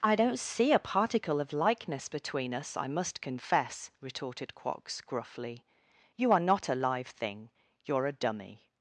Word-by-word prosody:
"I 215 0 +7
don't 230 +4 +4
see 235 +4 +3
a 295 - +9
particle 195 -7 +2
of 145 0 -4
likeness 165 - +1
between 135 -4 -3
us, 135 +4 -6
I - - -2
must 175 +6 -2
confess," 125 -3 -1
retorted 130 -1 -8
Quox, - - -6
gruffly. 120 0 -7 0.5
"You 245 0 +3
are 175 -4 +6
not 195 +2 +4
a 130 - +3
live 130 0 0
thing; 110 0 -7 0.3
you're 135 -2 +1
a 140 - 0
dummy." 110 -5 -4
140 Hz, 165 wpm, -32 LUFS, 125-195 Hz, 0.5 s, a